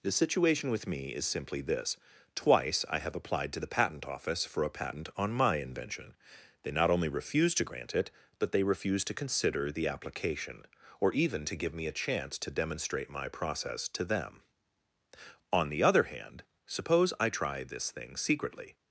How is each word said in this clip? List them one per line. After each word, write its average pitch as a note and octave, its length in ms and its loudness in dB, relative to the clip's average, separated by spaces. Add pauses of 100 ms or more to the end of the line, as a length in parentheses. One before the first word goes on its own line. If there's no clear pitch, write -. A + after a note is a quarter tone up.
The G2 80 2
situation D#3+ 600 2
with A2 160 -2
me C2+ 260 -4
is C#2 140 -4
simply C#2+ 340 -4
this. C2+ 360 -2 (360)
Twice E2 560 4
I D#2+ 100 -2
have D#2 160 -4
applied D2 380 -4
to E2 60 -6
the - 140 -6
patent D2+ 320 0
office C#2 400 -4
for - 180 -2
a D2+ 60 0
patent D2+ 460 -6
on G2+ 160 -2
my A#2 260 2
invention. B1+ 580 -8 (480)
They D2+ 80 -2
not D#2+ 180 4
only F2 200 4
refuse D3 460 2
to F2 100 2
grant A#1+ 280 -10
it, - 160 0 (300)
but G2 120 0
they G2 120 4
refuse F#2+ 420 2
to - 80 -6
consider D2 580 0
the D#2 160 0
application - 760 -6 (360)
or G2 140 4
even A#2+ 320 0
to G2 100 -4
give D#2+ 180 -2
me D#2+ 140 -4
a D2+ 40 -2
chance D#2 460 -4
to - 140 -6
demonstrate D#2 580 -4
my C#2 180 -6
process - 600 -4
to - 180 -4
them. F2 380 -4 (1080)
On E2 180 4
the D2+ 120 -2
other F3 220 6
hand, G#1+ 400 -8 (240)
suppose F3 520 2
I A#2 120 2
try C#2 320 -2
this B1 280 -8
thing A#1+ 240 4
secretly - 600 0 (140)